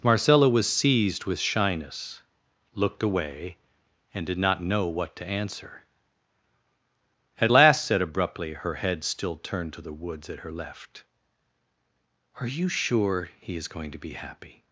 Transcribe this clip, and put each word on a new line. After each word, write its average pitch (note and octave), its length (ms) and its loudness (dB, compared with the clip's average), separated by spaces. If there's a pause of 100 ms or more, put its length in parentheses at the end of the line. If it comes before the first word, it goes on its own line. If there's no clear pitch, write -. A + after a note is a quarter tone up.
Marcella C3+ 460 6
was A#2 180 4
seized A2+ 580 2
with F#2 140 -2
shyness, - 840 -2 (500)
looked G2+ 300 -2
away, F2 540 -4 (560)
and F#2 120 -4
did F2 120 -2
not F#2 260 0
know F#2+ 240 0
what E2+ 300 -4
to F2 80 -10
answer. G2+ 580 -6 (1600)
At A2+ 120 4
last D3 360 8
said G2 160 2
abruptly F2 520 -2
her D#2+ 220 -6
head F2 280 -4
still E2+ 340 -6
turned E2+ 360 -6
to - 80 -14
the D#2 120 -10
woods D#2 360 -10
at D#2+ 100 -8
her D#2+ 140 -10
left D#2+ 520 -12 (1400)
"Are B2 80 -6
you E3 220 -4
sure G2 600 0 (100)
he F2+ 160 -8
is E2 120 -8
going D#2 240 -8
to D2 60 -12
be D#2 160 -12
happy?" - 580 -16